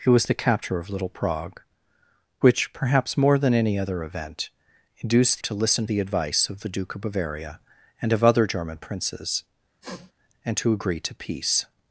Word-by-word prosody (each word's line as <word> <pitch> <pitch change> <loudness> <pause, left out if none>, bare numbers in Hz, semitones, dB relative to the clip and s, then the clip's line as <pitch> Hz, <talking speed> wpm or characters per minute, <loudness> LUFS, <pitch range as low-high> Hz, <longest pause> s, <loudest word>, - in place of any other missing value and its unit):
It - - +4
was 120 -2 +7
the - - +1
capture 95 - 0
of 85 +3 -9
Little 95 -2 -4
Prague 85 +1 -5 0.8
which 125 -2 +5
perhaps 135 +1 0
more 140 0 +6
than 135 -3 +2
any 110 -3 +2
other 95 -3 -3
event 80 - -7 0.5
induced 120 +2 +4
to 110 - -5
listen 110 +2 +2
the 105 -2 -1
advice 90 -7 +1
of 100 -1 -11
the 110 - -7
Duke 95 0 -6
of 100 - -11
Bavaria 80 -7 -5 0.4
and 115 - -2
of 115 +1 +2
other 115 -1 +6
German 85 -5 -5
princes, - - -4 1.0
and - - -3
to 115 - +2
agree 95 -6 -2
to - - -6
peace. - - 0
100 Hz, 170 wpm, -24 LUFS, 90-115 Hz, 1.0 s, was